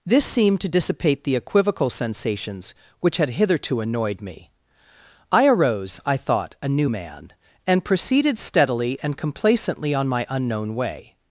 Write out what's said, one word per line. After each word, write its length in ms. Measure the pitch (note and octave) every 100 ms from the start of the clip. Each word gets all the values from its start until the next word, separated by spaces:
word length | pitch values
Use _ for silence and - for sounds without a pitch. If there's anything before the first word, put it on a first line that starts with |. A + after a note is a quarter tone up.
This 200 | - C4
seemed 340 | - - G#3 G3
to 80 | F3+
dissipate 540 | F3+ - - E3 C#3
the 120 | -
equivocal 540 | B2+ - G3+ G3 - C3
sensations 840 | - A#2 G#2+ A#2+ G#2 - G2 - - _ _
which 180 | E3+ -
had 120 | C#3+
hitherto 520 | B2 G3+ E3 - A#2+
annoyed 400 | A2 A#2 A2 F#2
me. 300 | G2 D#2+ - _ _ _ _ _ _ _ _
I 140 | G#3
arose, 560 | C#4+ A3 C#3 G#2+ F#2+ -
I 120 | - C3+
thought, 380 | - A2+ E2+ -
a 60 | C#3
new 200 | C#3 C#3+
man, 460 | G#2+ E2 D2 E2+ _ _ _ -
and 180 | F#3
proceeded 540 | - F#3+ - C4 D4 A3+
steadily 600 | - F3 C#3 A#2+ A#2+ C3+
and 140 | D3+ C#3+
complacently 760 | D#3 - G#3+ A#3 - C#3+ D3
on 140 | C#3 C3+
my 180 | B2 -
unknown 460 | C3 B2+ A2 G#2+
way. 420 | A2+ A#2+ C#2+ - _ _